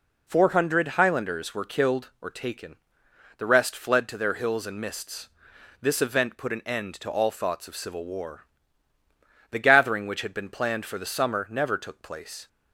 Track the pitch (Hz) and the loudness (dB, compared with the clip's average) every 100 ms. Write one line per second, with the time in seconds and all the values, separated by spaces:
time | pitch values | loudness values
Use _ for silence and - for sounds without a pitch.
0 | _ _ _ 160 180 185 170 160 151 147 | _ _ _ 4 6 6 2 0 0 4
1 | 185 151 95 85 80 104 98 - 135 131 | 4 4 -2 -6 -6 -8 -4 2 2 2
2 | - _ 92 - 127 110 82 76 _ _ | -6 _ -14 -8 -8 -8 -16 -20 _ _
3 | _ _ - _ 110 123 120 - - 123 | _ _ -20 _ 6 6 6 -8 4 4
4 | 120 104 107 95 117 113 101 98 107 - | 4 -2 -2 0 -2 -2 -4 -8 -8 -10
5 | - - - _ - - - _ 131 143 | -12 -14 -16 _ -20 -20 -20 _ -2 2
6 | 127 127 123 - 123 113 110 120 101 90 | 2 2 0 -4 -6 -6 -4 -4 -4 -8
7 | 107 104 110 - 95 85 - - 101 87 | -6 0 0 0 -4 -4 -10 -12 -10 -8
8 | 85 95 85 73 _ _ _ _ _ _ | -8 -8 -8 -12 _ _ _ _ _ _
9 | _ _ _ _ _ 117 131 139 131 107 | _ _ _ _ _ 0 6 6 6 -2
10 | 101 101 107 98 98 - 120 113 107 101 | -4 -6 -6 -8 -10 -4 -4 -4 -6 -8
11 | 92 - 127 104 98 117 143 101 - - | -6 -2 0 0 -4 -4 -2 -2 -6 -16
12 | - 78 82 - - _ _ | -14 -12 -12 -16 -18 _ _